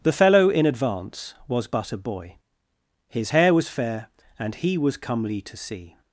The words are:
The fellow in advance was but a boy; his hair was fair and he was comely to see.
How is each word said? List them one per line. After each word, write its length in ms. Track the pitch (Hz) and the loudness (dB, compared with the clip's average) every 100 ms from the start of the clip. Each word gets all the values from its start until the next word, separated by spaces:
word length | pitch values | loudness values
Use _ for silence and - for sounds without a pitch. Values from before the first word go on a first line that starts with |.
The 80 | 165 | 0
fellow 380 | - 190 196 190 | 4 6 8 6
in 160 | - | 4
advance 680 | 156 123 127 95 92 - - - - | 2 0 -2 -4 -8 -14 -16 -18 -4
was 200 | 120 110 | -4 -2
but 260 | 120 104 | -6 -6
a 40 | 104 | -8
boy; 400 | 113 95 85 - _ _ _ _ _ _ _ | -8 -8 -10 -20 _ _ _ _ _ _ _
his 240 | 120 110 | -6 0
hair 240 | 156 180 | 2 4
was 140 | 165 143 | 4 0
fair 400 | - 117 110 113 _ _ - | -4 -4 -6 -12 _ _ -8
and 160 | 110 | -8
he 220 | 107 175 180 | -4 -2 0
was 200 | 143 - | 0 -2
comely 440 | - 117 110 104 | -6 -4 -2 -6
to 160 | - - | -8 -16
see. 400 | - 98 87 _ _ | -12 -12 -14 _ _